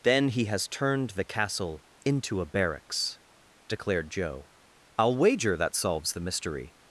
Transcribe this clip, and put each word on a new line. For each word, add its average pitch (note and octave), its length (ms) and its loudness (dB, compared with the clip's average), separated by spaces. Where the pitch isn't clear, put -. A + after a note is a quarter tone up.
"Then C3+ 260 6
he A#2 160 2
has G2+ 220 -2
turned C3+ 440 -2
the G2 120 -4
castle F#2+ 640 -4
into C3+ 360 0
a F2 40 -2
barracks," - 720 -2
declared F2 420 -2
Joe. D2+ 400 -6
"I'll A#2 180 4
wager D3 400 4
that D#2 200 0
solves D#2+ 380 0
the F2 60 -6
mystery. E2 560 -6